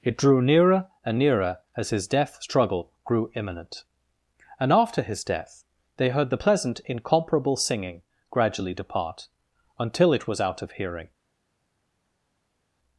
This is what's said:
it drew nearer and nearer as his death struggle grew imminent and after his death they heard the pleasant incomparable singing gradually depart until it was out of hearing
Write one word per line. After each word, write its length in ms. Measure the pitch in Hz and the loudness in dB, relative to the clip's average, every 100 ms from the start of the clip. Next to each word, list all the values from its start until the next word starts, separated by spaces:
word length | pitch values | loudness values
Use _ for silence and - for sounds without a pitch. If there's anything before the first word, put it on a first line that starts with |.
it 140 | 127 113 | -2 2
drew 240 | 139 135 | 4 6
nearer 460 | 127 160 180 190 185 _ | 6 6 6 2 -2 _
and 140 | - 113 | -4 0
nearer 400 | 143 117 90 90 _ - | 2 2 0 -4 _ -8
as 140 | 107 | -2
his 180 | 107 - | -4 0
death 300 | 135 147 - | 0 0 -6
struggle 500 | - 139 107 92 - _ | -2 2 2 0 -6 _
grew 280 | - 117 113 120 | -2 -2 0 -6
imminent 480 | 101 87 85 - _ _ _ _ _ _ _ - | -8 -10 -14 -18 _ _ _ _ _ _ _ -4
and 140 | 131 | 2
after 300 | 190 233 - | 4 2 -2
his 240 | 110 101 - | -6 -8 -4
death 400 | 85 - - _ _ _ - | -4 -6 -20 _ _ _ -4
they 100 | 127 | -2
heard 220 | 131 139 | 0 -2
the 80 | |
pleasant 480 | 127 202 208 127 113 | 0 2 0 -2 -8
incomparable 720 | - 120 - 160 165 156 135 131 | -8 -10 0 0 2 -2 0 -2
singing 460 | - 117 92 87 _ _ _ | -2 -4 -6 -12 _ _ _
gradually 440 | 123 113 - 92 | 0 0 0 -6
depart 560 | 90 92 98 82 - - _ _ _ _ - | -6 -6 -6 -6 -10 -20 _ _ _ _ -8
until 320 | 120 - 175 | -6 2 4
it 160 | 127 - | 4 -2
was 140 | 104 | -2
out 200 | 95 92 | -4 -4
of 100 | - | -12
hearing 360 | - 95 87 82 _ _ _ _ _ _ _ _ _ _ _ _ _ _ _ _ _ _ | -8 -8 -8 -14 _ _ _ _ _ _ _ _ _ _ _ _ _ _ _ _ _ _